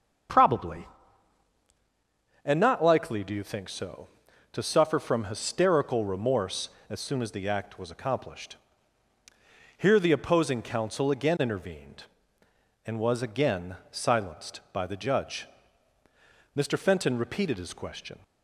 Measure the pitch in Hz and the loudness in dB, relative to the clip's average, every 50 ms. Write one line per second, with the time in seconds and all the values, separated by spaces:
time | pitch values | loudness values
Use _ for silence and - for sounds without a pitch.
0 | _ _ _ _ _ - - 262 262 190 123 101 - 85 80 82 - - - _ | _ _ _ _ _ 4 6 8 8 8 6 0 -2 -8 -10 -12 -16 -18 -20 _
1 | _ _ _ _ _ _ _ _ _ _ _ _ _ _ _ _ _ _ _ _ | _ _ _ _ _ _ _ _ _ _ _ _ _ _ _ _ _ _ _ _
2 | _ _ _ _ _ _ _ _ _ 147 143 160 202 247 247 233 160 170 165 160 | _ _ _ _ _ _ _ _ _ 0 2 4 4 4 4 6 6 6 6 6
3 | 160 - 117 104 98 92 104 101 98 - - 104 92 - - - 101 90 67 - | 4 0 -4 -4 -4 -4 -6 -6 -6 -6 -8 -8 -8 -10 -8 -8 -8 -8 -10 -14
4 | 90 - _ _ _ _ _ _ _ _ - - - - - 165 156 156 - 147 | -18 -20 _ _ _ _ _ _ _ _ -8 -6 -6 2 4 4 4 4 2 -4
5 | - - 135 113 107 95 113 - - - - - 175 190 175 147 135 - 131 117 | 0 0 -2 -2 0 -4 -6 -6 -6 -6 0 2 4 4 4 2 2 0 -2 -2
6 | 107 98 95 92 107 127 135 113 95 92 - - - - - - - _ 107 - | -2 -2 -4 -2 0 0 2 0 0 -2 -6 -8 -10 -10 -14 -20 -12 _ -10 -10
7 | - - 143 127 120 104 - 104 92 101 101 101 98 - - - 92 85 85 - | -6 -4 -4 -4 -4 -4 -6 -6 -2 -2 -2 -2 -4 -8 -14 -14 -14 -14 -14 -8
8 | - 135 127 113 - - 76 - - - - _ _ _ _ _ _ _ _ _ | -4 -4 -4 -4 -4 -12 -16 -16 -16 -18 -18 _ _ _ _ _ _ _ _ _
9 | _ _ _ _ _ - _ _ _ _ - - - - _ _ - 185 220 214 | _ _ _ _ _ -20 _ _ _ _ -20 -20 -20 -20 _ _ 4 6 6 6
10 | 175 175 151 127 - - 175 170 160 143 131 113 104 - - 113 110 107 - - | 6 4 2 2 2 2 2 2 2 0 -2 -4 -4 -4 -4 -4 -4 -4 -2 -2
11 | 139 139 143 131 135 156 170 160 135 117 107 92 85 92 82 73 69 71 71 - | 0 0 0 0 0 0 2 2 0 0 -2 -4 -6 -10 -12 -12 -16 -20 -20 -20
12 | - _ _ _ _ _ _ _ _ _ _ _ _ _ _ _ _ - 113 110 | -20 _ _ _ _ _ _ _ _ _ _ _ _ _ _ _ _ -8 -4 0
13 | 107 117 123 117 127 113 104 127 147 139 101 90 87 90 92 - - - - - | 0 0 0 0 -2 -6 -2 0 0 2 0 -2 -4 -10 -14 -16 -18 -14 -12 -2
14 | - 135 120 113 101 90 76 - - - - - _ _ - 101 90 87 101 95 | 2 2 2 2 2 -4 -12 -12 -14 -16 -16 -16 _ _ -6 -6 -4 -4 -6 -6
15 | 98 127 135 110 80 - - - - - - _ _ _ _ _ _ _ _ _ | -2 0 0 0 0 -4 -10 -12 -12 -14 -20 _ _ _ _ _ _ _ _ _
16 | _ _ _ _ _ _ _ _ _ _ _ 139 143 - - - - 190 196 185 | _ _ _ _ _ _ _ _ _ _ _ -4 -2 -2 -2 0 2 2 2 2
17 | - 147 123 117 117 - - - 202 160 120 90 90 - - - - 85 82 - | 2 -2 0 0 -4 -4 -2 -2 -2 -2 -2 -4 -6 -12 -12 -12 -12 -12 -12 -12
18 | - - 85 - _ _ _ _ | -16 -16 -18 -18 _ _ _ _